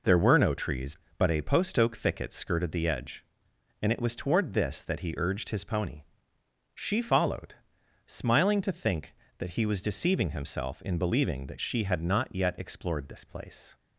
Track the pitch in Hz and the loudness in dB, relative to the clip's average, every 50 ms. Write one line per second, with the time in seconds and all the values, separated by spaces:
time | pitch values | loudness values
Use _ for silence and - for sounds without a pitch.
0 | _ 113 92 87 90 117 147 160 117 80 71 - - - 71 65 65 67 - - | _ 6 6 6 8 6 6 6 4 2 2 0 -2 -4 -4 -4 -4 -6 -8 -10
1 | _ _ _ _ 90 82 82 78 76 - 135 160 185 - - - 113 117 - - | _ _ _ _ 2 2 2 0 2 2 2 2 2 2 2 2 2 2 0 -2
2 | - 92 - - - - - - - - 90 82 87 82 82 85 80 82 73 62 | -2 -2 -2 -2 -6 -6 -6 -8 -4 -2 0 0 0 -2 -2 -2 0 0 -2 -2
3 | 62 - - - _ _ _ _ _ _ _ _ _ _ _ _ - 107 - - | -6 -12 -14 -16 _ _ _ _ _ _ _ _ _ _ _ _ 0 0 0 0
4 | 117 117 - - - 139 151 190 190 123 95 107 82 67 - - - - 82 - | 0 -2 -2 -2 -2 2 2 2 0 0 0 0 0 0 -2 -6 -4 -4 -4 -4
5 | 90 87 78 67 85 90 95 110 - - - 98 - - 110 107 107 87 73 73 | -4 -6 -2 -2 -2 -2 -2 -4 -4 -4 -4 -6 -4 -2 -2 -2 -2 -4 -6 -12
6 | - _ _ _ _ _ _ _ _ _ _ _ _ _ _ - - - 208 226 | -18 _ _ _ _ _ _ _ _ _ _ _ _ _ _ -10 -6 -2 -2 -2
7 | 233 - - 147 170 127 - - - - - - _ _ _ _ _ _ _ _ | 2 4 4 4 4 2 -2 -4 -8 -14 -18 -20 _ _ _ _ _ _ _ _
8 | _ - - - - 120 113 135 170 202 208 202 196 202 180 - - 110 90 78 | _ -8 -6 -2 2 4 4 4 4 4 2 2 0 -2 -4 0 0 0 0 0
9 | 73 - _ _ _ _ _ _ - 87 - - 110 104 104 95 - 107 98 - | -4 -8 _ _ _ _ _ _ -8 -4 -2 0 0 2 0 0 0 0 0 2
10 | - 175 190 147 104 80 69 73 71 - - - 64 65 65 - - 95 90 82 | 2 2 2 2 0 0 0 -2 -2 -2 -2 -2 -2 -4 -6 -6 -4 -2 0 2
11 | 90 87 107 139 139 95 73 65 67 69 - - - - - 120 104 92 95 82 | 2 2 2 2 2 0 -2 -4 -6 -8 -8 -8 -6 -4 -2 -2 0 0 0 0
12 | 82 87 98 110 131 - - 92 92 90 87 - 92 - - - - 90 80 73 | 2 0 0 0 0 -2 -2 0 0 0 0 -4 -6 -6 -6 -4 -2 -2 -2 -2
13 | 69 69 - - - _ - - - - - - - - - _ _ _ _ | -4 -8 -12 -14 -14 _ -12 -12 -10 -10 -10 -10 -10 -12 -14 _ _ _ _